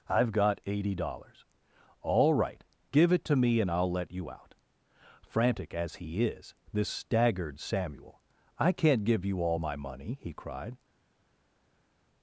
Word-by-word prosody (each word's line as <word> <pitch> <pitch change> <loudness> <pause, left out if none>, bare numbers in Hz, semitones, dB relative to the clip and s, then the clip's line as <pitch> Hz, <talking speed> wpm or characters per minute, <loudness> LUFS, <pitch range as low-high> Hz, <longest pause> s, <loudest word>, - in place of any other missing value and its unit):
"I've 120 -2 +3
got 105 -1 +2
eighty 100 0 -2
dollars." 85 - -7 0.6
"All - - +4
right. - - -1 0.3
Give 165 +5 +6
it 180 -3 +4
to 150 - +3
me 120 -3 +4
and 95 - 0
I'll 90 +1 +1
let 90 -2 -3
you 90 0 -7
out." - - -18 0.7
Frantic 120 -3 0
as 85 0 -4
he 90 +7 -1
is, 110 - -6 0.2
this 105 0 0
staggered 95 - 0
Samuel. 90 -6 -5 0.3
"I 170 - +4
can't 150 - +3
give 110 -3 +2
you 95 -3 -1
all 85 -1 +1
my 75 -3 -3
money," 70 - -8
he 85 - -8
cried. - - -9
100 Hz, 150 wpm, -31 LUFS, 85-120 Hz, 0.7 s, Give